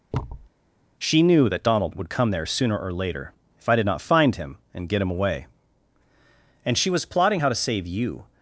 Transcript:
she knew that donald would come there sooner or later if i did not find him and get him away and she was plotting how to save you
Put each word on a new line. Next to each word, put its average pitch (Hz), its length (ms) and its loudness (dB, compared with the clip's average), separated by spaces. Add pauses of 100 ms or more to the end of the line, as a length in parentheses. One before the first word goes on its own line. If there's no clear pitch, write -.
(960)
she - 240 2
knew 165 260 6
that 92 160 -2
donald 107 320 2
would 90 140 -8
come 117 220 0
there 82 140 -2
sooner 110 320 -2
or 90 160 -6
later 87 400 -6 (260)
if - 80 -6
i 117 80 4
did 113 100 2
not 92 160 0
find 156 340 4
him 73 220 -12 (160)
and 90 160 -8
get 101 120 0
him 92 100 0
away 87 360 -2 (1200)
and 123 120 0
she - 120 -2
was 175 160 -2
plotting 180 360 0
how 147 100 0
to 120 60 0
save 101 320 -4
you 92 380 -6 (160)